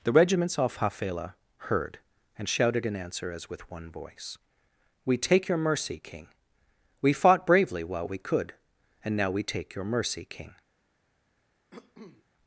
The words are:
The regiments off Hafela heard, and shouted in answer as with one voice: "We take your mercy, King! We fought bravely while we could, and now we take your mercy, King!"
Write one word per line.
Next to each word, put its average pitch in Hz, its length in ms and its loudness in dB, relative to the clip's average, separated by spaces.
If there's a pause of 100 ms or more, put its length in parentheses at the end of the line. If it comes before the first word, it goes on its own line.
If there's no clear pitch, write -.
The 123 80 2
regiments 175 460 6
off 131 200 0
Hafela 92 580 -4 (220)
heard, - 420 -4 (360)
and 104 140 -8
shouted 117 380 0
in 104 80 -4
answer 90 360 -8
as 85 200 -12
with - 180 -12
one 82 220 -12
voice: - 480 -14 (680)
"We 131 100 2
take 185 320 2
your 175 120 0
mercy, 156 400 -2
King! - 300 -16 (760)
We 139 100 6
fought 185 320 6
bravely 165 380 4
while 87 240 -6
we 95 100 -6
could, 95 380 -4 (500)
and 110 100 -2
now 98 140 0
we 98 140 -2
take - 320 -8
your 95 100 -6
mercy, 104 400 -4
King!" - 300 -16 (1900)